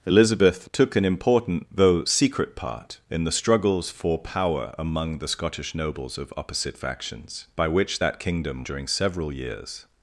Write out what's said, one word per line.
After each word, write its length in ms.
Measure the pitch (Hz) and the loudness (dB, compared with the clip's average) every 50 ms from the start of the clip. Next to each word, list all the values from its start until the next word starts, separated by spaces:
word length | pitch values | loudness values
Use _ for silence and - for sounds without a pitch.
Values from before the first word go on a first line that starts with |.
| _ | _
Elizabeth 600 | - 90 104 113 110 113 92 98 90 87 - - - | 6 8 8 8 8 6 6 6 6 6 2 -14 -10
took 240 | - - 135 127 - | 2 2 2 4 4
an 100 | 107 98 | 2 2
important 600 | 95 92 87 - 123 123 117 117 - 87 82 - _ | 2 0 0 2 4 4 4 2 0 -4 -4 -6 _
though 320 | - 95 95 92 87 82 - | 2 6 6 6 6 4 2
secret 520 | - - - 147 131 - - 80 - - | 0 2 2 2 2 2 -2 -4 -4 -4
part 420 | - - 60 57 58 - _ - - _ _ | -10 -8 -8 -8 -10 -14 _ -18 -20 _ _
in 120 | - 82 82 | -4 -2 -2
the 80 | 82 | 0
struggles 600 | 78 - - 113 113 110 92 101 95 90 82 - | -2 -2 2 4 2 4 4 2 2 2 -2 -6
for 260 | - - - 85 82 | -10 -4 -2 0 0
power 560 | 78 - - - 98 92 87 80 69 57 - - - | -2 -4 -6 -4 -2 0 0 0 -2 -4 -8 -8 -6
among 400 | 78 82 80 80 82 82 80 71 | -4 -2 -2 -2 -2 -4 -4 -6
the 80 | 76 | -6
Scottish 480 | 71 - - 85 80 - - 71 - - | -6 -6 -4 -4 -6 -6 -6 -10 -8 -6
nobles 420 | 78 78 78 73 73 65 64 - | -4 -4 -4 -4 -6 -8 -10 -8
of 160 | - 71 - - | -10 -10 -10 -10
opposite 400 | - 78 - 71 - - 69 - | -10 -10 -6 -6 -6 -6 -6 -8
factions 720 | - - 65 64 - - - - - - - - - - _ _ | -6 -8 -8 -8 -8 -10 -12 -12 -12 -14 -14 -14 -16 -16 _ _
by 120 | - 82 | -2 0
which 340 | 80 80 92 98 - - - | 2 2 0 0 0 -2 -2
that 220 | 87 80 - - | -2 -2 -2 -4
kingdom 440 | - 92 87 85 78 - 65 64 64 | -4 -2 -2 -2 -4 -4 -6 -8 -8
during 240 | - 69 69 69 65 | -8 -8 -8 -6 -4
several 440 | - - 95 98 87 87 80 76 | -2 -2 -2 -2 -2 -2 -4 -4
years. 540 | 69 65 64 62 53 - - - - - - _ _ _ | -6 -6 -6 -8 -8 -10 -12 -16 -16 -18 -18 _ _ _